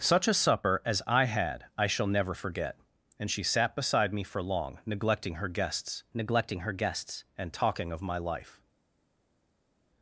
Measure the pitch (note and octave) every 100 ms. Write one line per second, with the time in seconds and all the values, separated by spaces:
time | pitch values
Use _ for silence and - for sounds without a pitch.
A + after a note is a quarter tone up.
0 | - F3+ A3+ G3 - A2+ G2 F#2 A#2+ G#2
1 | - B2 B2 G#2+ E2 B1 - - G#2 -
2 | G2+ G2+ F#2 F2 G2 F2 D2+ - _ _
3 | _ _ G#2 - G2 A#2 A#2+ - C3 B2
4 | G#2 G#2 G2 G#2 F2+ F#2 C#2+ C#2+ - G2+
5 | A2 G#2+ G2 D#2+ F#2+ F2+ E2+ - - -
6 | _ A2+ A2 A#2 - F2 F#2 F#2+ G2+ -
7 | - - - - F2+ - A2 - E2+ E2
8 | F#2 F2 E2+ D#2+ - - _ _ _ _
9 | _ _ _ _ _ _ _ _ _ _